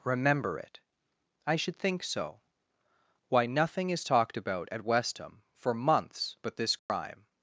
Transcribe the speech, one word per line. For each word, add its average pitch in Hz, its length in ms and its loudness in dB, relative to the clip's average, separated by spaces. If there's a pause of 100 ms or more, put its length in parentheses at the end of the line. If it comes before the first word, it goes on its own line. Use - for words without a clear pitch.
"Remember 127 540 2
it! - 220 -14 (640)
I 156 100 2
should 170 200 -4
think 185 300 -2
so. - 380 -6 (840)
Why, 120 180 4
nothing 160 440 0
is 175 140 -2
talked 120 340 2
about 95 340 -4
at 110 140 -8
Westham 107 580 -2 (120)
for - 180 0
months 120 680 0
but - 160 -6
this 113 180 -2
crime. - 500 -8 (180)